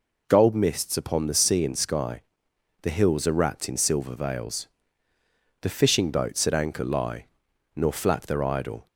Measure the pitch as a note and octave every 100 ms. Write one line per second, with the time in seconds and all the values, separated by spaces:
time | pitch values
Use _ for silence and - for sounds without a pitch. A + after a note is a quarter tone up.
0 | _ _ _ G2 A2+ A2 F#2 - - -
1 | - D#2+ D2+ D2+ - F#2+ D2 C2 - D#2
2 | B1 A#1 _ _ _ _ _ _ E2+ D#2+
3 | G2 D2+ E2 D#2+ D#2+ - - C2 - D2
4 | C2 B1 C#2 B1+ A1+ - - _ _ _
5 | _ _ _ _ _ _ G2 - C#3 -
6 | F2 C#2+ A#1+ - - D#2+ D#2 - B1+ C#2+
7 | A#1+ A#1 - _ _ _ _ - D#2+ -
8 | G2 D#2 - D2 C2+ C#2 B1+ A1 _